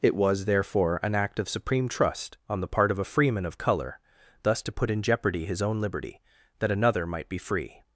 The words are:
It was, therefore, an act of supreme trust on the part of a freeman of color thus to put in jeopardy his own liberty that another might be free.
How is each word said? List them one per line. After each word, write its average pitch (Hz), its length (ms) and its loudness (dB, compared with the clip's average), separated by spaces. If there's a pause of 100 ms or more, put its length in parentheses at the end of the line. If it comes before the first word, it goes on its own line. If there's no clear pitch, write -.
It - 140 4
was, 98 300 2
therefore, 98 580 2
an 104 100 0
act 101 260 -2
of 98 100 -4
supreme 127 380 -2
trust - 500 -2 (120)
on 104 100 -2
the 90 80 -4
part 104 240 2
of 95 80 0
a 98 60 -2
freeman 123 400 0
of 80 120 -6
color 73 420 -2 (440)
thus 110 200 2
to - 80 -4
put 113 180 -2
in 107 140 0
jeopardy 92 420 0
his 92 160 -4
own 107 180 0
liberty 85 400 -6 (380)
that 107 140 0
another 101 340 2
might 82 240 -6
be 92 80 -4
free. - 460 -6 (120)